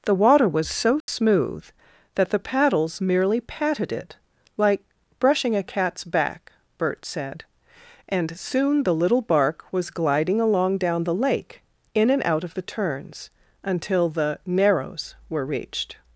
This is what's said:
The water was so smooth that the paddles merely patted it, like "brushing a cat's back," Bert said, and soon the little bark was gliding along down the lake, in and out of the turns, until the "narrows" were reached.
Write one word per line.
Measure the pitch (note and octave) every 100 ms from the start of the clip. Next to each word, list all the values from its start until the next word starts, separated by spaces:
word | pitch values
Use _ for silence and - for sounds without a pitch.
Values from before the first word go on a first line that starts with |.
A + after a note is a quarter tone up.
The | -
water | F#3+ G#3+ C#4+ A3
was | D3+ D#3+
so | - A3+ D4
smooth | - - A3 F#3+ B2 - - _ _ _ _
that | - F#3
the | G#3
paddles | - C4 C#4+ F#3 D#3+ -
merely | F#3 F#3 F#3+ A#3
patted | - - D4+ D4+ E3+
it, | A#2 - - _ _ _ -
like | G#3 G3+ _ _ _ _
"brushing | B3+ D4 B3
a | G#3
cat's | F#3+ G3+ F#3 -
back," | E3+ D#3+ C#3 - - _ _ _
Bert | D#3+ -
said, | - E3+ C#3 D#3+ - _ _ - - - -
and | F#3 D#3+
soon | E3 - C4 C#4 D4
the | G#3+
little | D#3+ F3 B3
bark | A3 D#3 C#3 - -
was | F#3 F3
gliding | - D#3+ D3 D#3+ G#3+
along | A3+ G3 F#3 F#3+
down | F3 E3+
the | E3+
lake, | F3+ C4+ C3 - - _ _ _
in | G#3+ A3+
and | C4+
out | - D#3+
of | F3
the | -
turns, | F3+ - F#3+ C#3 - - - _ _ _
until | G3 F3 - F#3 E3+
the | D#3 D3+ D3
"narrows" | - F3+ G3+ E3 C3+ D#3 - - -
were | D#3 C3+
reached. | D3 - - - - _